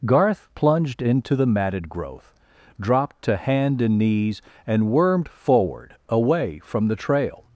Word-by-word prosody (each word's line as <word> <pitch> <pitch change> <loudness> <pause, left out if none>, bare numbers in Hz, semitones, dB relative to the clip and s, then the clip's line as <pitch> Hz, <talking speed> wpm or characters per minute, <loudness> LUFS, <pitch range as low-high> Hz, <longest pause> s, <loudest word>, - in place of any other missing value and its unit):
Garth 180 - +3
plunged 150 -4 +1
into 125 +3 +1
the 135 0 +2
matted 95 -6 -1
growth, - - -12 0.5
dropped 125 +7 0
to 110 -3 0
hand 135 +2 0
and 110 -2 +2
knees 105 -1 0 0.2
and 110 -1 +1
wormed 175 +3 +2
forward - - 0
away 115 - +1
from 110 -2 -2
the 110 - 0
trail. 140 -3 -2
120 Hz, 145 wpm, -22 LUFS, 110-140 Hz, 0.5 s, Garth